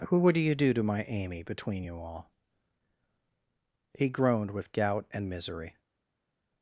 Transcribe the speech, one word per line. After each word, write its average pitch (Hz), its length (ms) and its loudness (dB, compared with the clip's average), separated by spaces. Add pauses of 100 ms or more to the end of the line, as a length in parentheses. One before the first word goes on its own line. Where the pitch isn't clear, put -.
Who 180 120 4
would 175 180 6
you 156 180 4
do 139 180 4
to 113 100 2
my 107 200 0
Amy 92 400 -6
between 95 400 -6
you 87 140 -8
all?' 82 340 -12 (1600)
He 139 160 0
groaned 117 420 2
with 101 200 -8
gout 104 400 0
and 101 160 -4
misery. 87 480 -8 (840)